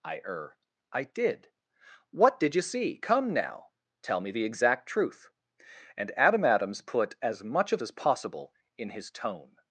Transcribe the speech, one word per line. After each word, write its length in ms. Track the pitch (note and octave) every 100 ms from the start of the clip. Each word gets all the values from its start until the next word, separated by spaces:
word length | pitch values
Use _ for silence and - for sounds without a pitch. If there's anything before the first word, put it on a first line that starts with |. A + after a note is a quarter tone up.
"I 180 | D#2 D#2+
er 320 | G2 E2+ D2 _ _ _ _
I 120 | C3
did." 460 | C3+ - A#3 - _ _ _ _ - - _
"What 280 | D#3 A#3+ C4+
did 160 | D3+
you 60 | E3+
see? 360 | F3 B3 F#3 -
Come 360 | - B3+ C4
now, 340 | C#3+ C2+ G#1 - _ _ _
tell 180 | - F#2
me 120 | G2
the 120 | A2
exact 440 | A2 A2+ A#2+ B2+ -
truth," 420 | A3 E3 - - _ _ _ - - -
and 160 | - G#2 -
Adam 260 | D3 A3
Adams 380 | D3 G#2 G2 G2+
put 340 | - A#2+ G#2 -
as 220 | A#2+ G2
much 280 | G#2+ D3+ G3+
of 120 | G#3+
as 100 | A2
possible 640 | - D3+ C3 G2+ D#2 C#2 _ _ -
in 120 | G#2+
his 200 | G2+ -
tone. 460 | - A2+ F2+ C2 _ _